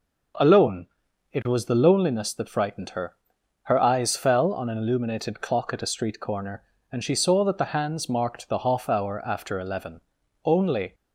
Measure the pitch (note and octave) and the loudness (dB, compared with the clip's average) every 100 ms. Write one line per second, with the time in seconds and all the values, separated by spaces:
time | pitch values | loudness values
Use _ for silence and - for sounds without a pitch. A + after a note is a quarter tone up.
0 | _ _ _ - C#3+ G3+ C3 F#2 F2 _ | _ _ _ 2 6 6 6 0 -14 _
1 | _ _ _ C#3+ A#2+ B2 A2 A#2+ D3+ G3 | _ _ _ -6 -2 -2 2 4 6 6
2 | F3+ A2+ G#2 - G#2+ - G#2 - F2+ G#2+ | 2 0 -4 -8 -4 -2 -2 -4 -8 -8
3 | F2 _ _ _ _ _ - B2+ B2 B2+ | -8 _ _ _ _ _ 0 4 4 2
4 | A#2+ - C#3 B2 E3+ - A#2+ A2 A2 B2 | 0 0 2 4 2 -2 -4 -4 0 0
5 | A#2 A2+ - G#2 - A#2+ - - - - | -2 -4 -6 -8 -2 -2 -2 -6 -6 -4
6 | A2+ - - G2+ G2 G2 _ _ _ B2 | -4 -4 -6 -6 -6 -12 _ _ _ -8
7 | - - - F#3 G3+ F#3+ - D3+ D3 D#3 | -4 -2 2 2 2 -2 -4 -2 -4 -6
8 | - A#2+ A#2+ - - G#2 A#2 B2 - A2 | -4 -2 -2 -6 -6 -2 0 -2 0 -2
9 | G2+ G2+ - G#2 - F#2+ F#2 F#2+ F#2 E2 | -2 -6 -6 -6 -4 -6 -4 -6 -8 -16
10 | _ _ _ _ - E3+ F#3+ A#2+ F2+ _ | _ _ _ _ 0 2 2 -2 -4 _
11 | _ | _